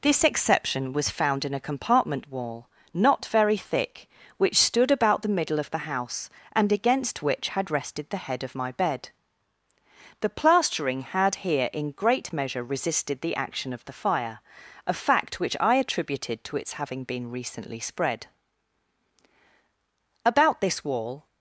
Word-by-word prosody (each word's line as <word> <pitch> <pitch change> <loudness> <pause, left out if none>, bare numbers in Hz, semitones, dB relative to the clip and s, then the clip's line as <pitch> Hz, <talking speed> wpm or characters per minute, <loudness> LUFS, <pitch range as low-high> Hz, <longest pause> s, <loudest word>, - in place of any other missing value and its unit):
This 290 +2 +5
exception 135 - +3
was 145 0 +1
found 140 0 0
in 140 - -4
a 140 - -2
compartment 145 - +1
wall, 120 -2 -8 0.3
not 235 +11 +4
very 215 -1 +4
thick, - - -4 0.3
which 390 - +4
stood 250 +4 +6
about 225 -6 +4
the 210 -2 0
middle 155 -3 0
of 150 - -5
the 160 -1 -4
house, 125 -5 -5 0.2
and 210 -1 +3
against 245 - +1
which 145 - 0
had 195 -2 -3
rested 150 0 -4
the 195 -2 -5
head 130 -1 -5
of 130 0 -8
my 130 -1 -4
bed. 180 +8 -2 1.1
The - - +1
plastering 295 - +3
had 190 +7 +1
here, 145 -9 0
in 150 -1 -4
great 225 - +1
measure, 135 -5 -3
resisted 140 +1 -2
the 165 - -2
action 130 - -4
of 120 - -12
the 135 - -15
fire, 115 -2 -1 0.5
a - - 0
fact - - +1
which - - -1
I 240 - +5
attributed 140 - -2
to 145 - -5
its - - -6
having 130 -3 -6
been 125 -1 -7
recently 120 -2 -8
spread. 110 - -3 2.0
About 285 +3 +5
this 190 -6 -1
wall 130 +1 -5
150 Hz, 155 wpm, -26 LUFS, 130-215 Hz, 2.0 s, stood